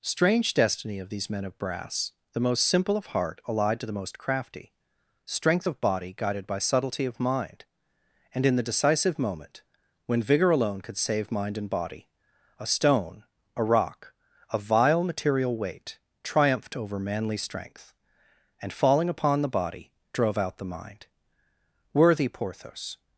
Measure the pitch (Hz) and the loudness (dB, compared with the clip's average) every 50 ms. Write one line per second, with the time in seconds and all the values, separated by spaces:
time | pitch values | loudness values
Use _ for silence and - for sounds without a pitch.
0 | - - - - 180 185 220 233 226 - - 151 117 104 - - - 110 104 98 | -6 -6 0 2 4 4 4 2 0 0 2 4 4 4 2 -4 -6 -8 -8 -8
1 | 95 98 107 101 - - 107 101 98 95 - _ 101 95 87 87 - - - - | -8 -6 -6 -8 -6 -6 -6 -6 -6 -8 -8 _ -6 -6 -6 -6 -8 -8 -6 -6
2 | - - _ _ _ _ _ 120 123 123 123 - - - - 180 185 - 208 208 | -6 -6 _ _ _ _ _ -2 0 0 0 0 0 2 2 2 2 2 -2 -2
3 | 196 - - 101 87 80 82 - _ - 110 107 104 104 110 - - 107 107 101 | -4 -4 -2 -2 -2 -2 -6 -8 _ -4 0 0 2 0 0 -2 -4 -6 -6 -6
4 | 95 - - - - - 131 135 123 _ - - - _ _ _ _ _ _ _ | -6 -8 -12 -10 -4 -4 -4 -4 -4 _ -14 -18 -18 _ _ _ _ _ _ _
5 | _ _ _ _ _ - - - - 160 165 180 - 185 139 _ - 104 95 92 | _ _ _ _ _ -10 -10 0 2 2 2 2 0 -2 -4 _ 0 0 0 0
6 | 90 90 95 - 110 101 101 101 90 - 101 98 - - - 127 127 131 - - | -4 -8 -8 -4 -4 -2 -2 -4 -4 -6 -4 -4 -2 0 0 0 0 0 -4 -4
7 | 135 127 117 - 123 127 131 131 101 - - _ - _ _ _ _ _ _ _ | -4 -4 -4 -2 -2 0 0 -2 -4 -8 -12 _ -20 _ _ _ _ _ _ _
8 | _ _ _ _ _ _ - 131 131 139 127 123 113 117 110 - - 143 160 151 | _ _ _ _ _ _ -4 2 4 4 4 4 0 -2 -2 2 2 2 2 4
9 | - 190 160 - 131 104 92 78 - - - - _ _ _ _ _ _ _ _ | 0 -2 0 0 -2 -2 -2 -6 -10 -18 -20 -20 _ _ _ _ _ _ _ _
10 | _ - 120 117 110 117 143 151 185 180 165 139 117 104 101 95 - - 101 - | _ -2 0 0 4 2 4 4 4 2 4 2 2 -2 -2 -6 -10 -10 -8 -6
11 | - - 110 107 104 - 113 104 101 104 104 104 104 98 104 90 85 82 - 69 | -4 -2 -2 -2 -2 -2 -4 -2 -2 -2 -4 -4 -4 -2 -2 -2 -2 -6 -8 -14
12 | - _ _ _ _ _ _ _ _ _ _ _ - - - - - 147 139 113 | -18 _ _ _ _ _ _ _ _ _ _ _ -4 -4 -2 2 4 4 4 4
13 | 87 80 90 - - _ _ _ _ _ _ - 110 107 117 113 92 - - _ | 0 -4 -12 -16 -20 _ _ _ _ _ _ -2 2 4 4 4 4 2 -6 _
14 | - - _ _ _ _ _ _ _ _ - 104 104 107 110 110 123 143 160 170 | -20 -20 _ _ _ _ _ _ _ _ -4 -4 0 2 4 6 6 6 4 2
15 | 180 180 - - - 151 135 131 131 123 120 113 107 92 - - _ - - _ | 0 -2 -6 0 0 0 2 2 0 0 0 -2 -4 -6 -6 -10 _ -16 -18 _
16 | _ _ _ _ - - - 151 147 143 131 110 - - - 127 110 101 101 98 | _ _ _ _ -14 0 4 4 6 6 4 0 -2 -8 -8 -8 -6 -4 -4 -4
17 | 98 101 101 110 110 110 107 101 - - - 90 90 - _ - - - _ _ | -2 -2 -2 -2 -2 -2 -4 -4 -6 -8 -10 -10 -12 -12 _ -20 -20 -20 _ _
18 | _ _ _ _ _ _ _ _ _ _ _ _ - 98 - - - 131 135 151 | _ _ _ _ _ _ _ _ _ _ _ _ -10 -10 -2 2 4 4 4 4
19 | 170 175 165 - - 147 143 147 147 135 - 98 90 85 85 87 85 _ _ _ | 2 -2 -2 0 0 0 2 2 0 0 0 -2 -2 -2 -6 -10 -16 _ _ _
20 | _ _ - - 120 107 98 107 98 92 - - 104 92 87 85 90 - 98 _ | _ _ -2 0 0 2 2 0 -2 -2 -4 -8 -10 -8 -8 -10 -12 -16 -18 _
21 | - _ _ _ _ _ _ _ _ _ _ _ _ _ _ _ _ _ _ 143 | -20 _ _ _ _ _ _ _ _ _ _ _ _ _ _ _ _ _ _ 6
22 | 160 170 165 156 143 120 - - 117 95 87 - - - - - - - - _ | 6 6 6 4 0 -4 -2 -6 -8 -8 -8 -12 -16 -16 -14 -12 -12 -12 -12 _
23 | _ _ _ | _ _ _